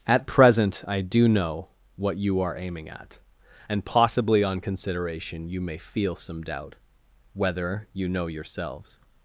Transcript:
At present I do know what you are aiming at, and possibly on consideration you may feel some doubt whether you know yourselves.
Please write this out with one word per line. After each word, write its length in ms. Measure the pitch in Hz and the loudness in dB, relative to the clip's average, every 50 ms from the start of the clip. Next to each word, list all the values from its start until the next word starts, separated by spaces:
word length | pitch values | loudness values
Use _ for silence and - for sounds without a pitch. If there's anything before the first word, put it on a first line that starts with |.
| _ | _
At 180 | - 117 131 135 | 4 2 2 2
present 580 | - - - 131 123 110 113 107 101 - - - | 0 6 8 8 8 8 6 2 0 -2 -6 -8
I 160 | - 101 98 | -4 -4 -4
do 260 | 95 92 113 117 120 | -4 2 4 6 6
know 400 | 117 110 101 87 80 78 80 90 _ _ _ _ _ _ | 6 6 4 2 0 -4 -8 -10 _ _ _ _ _ _
what 220 | - 98 101 85 | -4 -2 -2 -2
you 220 | 98 101 101 95 92 | 0 -2 0 0 0
are 180 | 92 87 78 | 0 -2 -4
aiming 300 | - 92 92 87 82 - | -6 -8 -8 -10 -10 -12
at, 320 | - - - - - - - _ _ _ _ _ _ - - - | -14 -14 -16 -16 -18 -20 -20 _ _ _ _ _ _ -20 -20 -6
and 180 | - 104 104 - | -4 -4 -4 -4
possibly 580 | - - 120 117 113 - 127 113 101 110 104 101 | 2 4 4 4 6 4 0 2 4 4 4 4
on 180 | 98 92 92 | 2 -2 -4
consideration 880 | - 101 95 92 - 98 87 87 87 85 82 80 - - 90 82 82 85 | -4 -6 -6 -4 -4 -6 -4 -4 -4 -4 -6 -8 -10 -10 -10 -10 -8 -6
you 120 | 92 92 | -6 -6
may 160 | 92 87 80 | -6 -6 -8
feel 380 | 78 - - - 110 101 92 87 | -10 -12 -8 -4 -2 -2 -2 -4
some 260 | - - - 85 80 | -6 -10 -10 -10 -10
doubt 340 | 80 78 76 71 73 - - _ _ _ _ _ _ _ _ _ _ _ _ | -8 -8 -8 -8 -10 -12 -18 _ _ _ _ _ _ _ _ _ _ _ _
whether 540 | 98 98 92 85 87 87 87 98 107 104 _ _ | -2 -2 -2 0 -2 -4 -4 -4 -6 -10 _ _
you 140 | 98 95 | -6 -4
know 200 | 90 92 92 87 | -2 -2 -2 -4
yourselves. 680 | 85 80 78 78 - - - 87 76 65 76 - - - _ _ _ _ _ | -4 -6 -10 -10 -10 -8 -8 -8 -8 -8 -12 -16 -20 -20 _ _ _ _ _